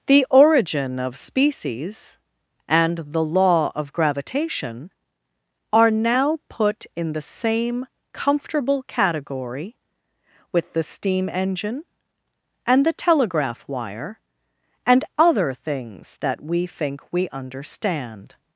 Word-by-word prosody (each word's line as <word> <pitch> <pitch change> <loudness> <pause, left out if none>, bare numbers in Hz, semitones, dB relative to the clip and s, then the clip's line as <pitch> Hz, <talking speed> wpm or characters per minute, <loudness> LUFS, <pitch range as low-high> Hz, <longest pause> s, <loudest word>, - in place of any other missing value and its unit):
The 275 -1 +7
origin 205 - +6
of 125 0 -4
species 210 - -2 0.5
and 165 +1 +3
the 160 0 -2
law 175 0 +3
of 150 -1 -6
gravitation 155 - -2 0.8
are 225 +1 +7
now 250 +8 +2
put 210 -1 -1
in 165 -2 -3
the 155 - -4
same 235 - -2 0.3
comfortable 285 -1 0
category 150 - -3 0.7
with 170 -2 -1
the 165 - 0
steam 185 +3 -2
engine 195 - -3 0.8
and 255 +3 +5
the 325 +2 +2
telegraph 180 - +1
wire 130 - -7 0.7
and 250 +3 +6
other 320 - +5
things 130 -7 -8
that - - -2
we 170 +3 -1
think 145 -5 -7
we 180 +1 0
understand. 130 - -6
175 Hz, 105 wpm, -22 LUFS, -, 0.8 s, The